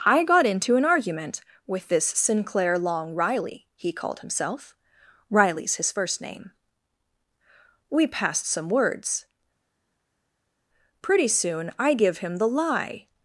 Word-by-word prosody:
I 330 - +6
got 350 -2 +6
into 210 +4 +2
an 265 - +2
argument 180 - 0 0.3
with 185 -2 -6
this 165 -2 +2
Sinclair 205 -5 +1
Long 165 -2 -4
Riley, 175 +10 -3
he 345 - -5
called - - -8
himself." - - -5 0.6
"Riley's 195 -7 +3
his 165 - 0
first 185 -2 -3
name." - - -14 1.4
"We 310 +2 +3
passed - - -2
some 165 -1 -2
words. 255 +6 0 1.8
Pretty 380 -9 +2
soon 170 -7 0
I 295 +1 +3
give 195 - +2
him 175 -2 -7
the 220 +4 +1
lie! 310 +6 -2
200 Hz, 125 wpm, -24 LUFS, 175-260 Hz, 1.8 s, I